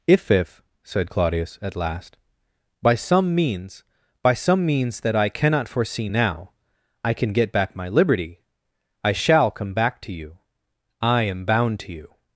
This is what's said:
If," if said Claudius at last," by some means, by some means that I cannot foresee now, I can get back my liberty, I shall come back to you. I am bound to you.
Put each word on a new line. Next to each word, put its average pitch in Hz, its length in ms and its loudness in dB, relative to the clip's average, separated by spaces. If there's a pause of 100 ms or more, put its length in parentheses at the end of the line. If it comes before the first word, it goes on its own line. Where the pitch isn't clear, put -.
If," 185 240 4
if 90 300 0 (220)
said 90 280 -4
Claudius 85 520 -2
at 98 140 -8
last," 85 420 -6 (640)
by 120 140 4
some 180 400 0
means, 101 480 -2 (380)
by 123 120 4
some 180 320 2
means 131 360 -2
that 110 140 0
I 104 140 2
cannot 151 380 0
foresee 113 420 -4
now, 98 440 -2 (520)
I 117 100 -2
can 110 180 -2
get 110 220 0
back 98 240 -2
my 90 120 -8
liberty, 98 520 0 (640)
I 104 80 2
shall 139 380 4
come 98 220 -8
back 113 300 -2
to - 100 -12
you. 80 260 -12 (640)
I 117 220 0
am 92 220 -4
bound 110 360 0
to - 120 -14
you. 78 240 -16 (180)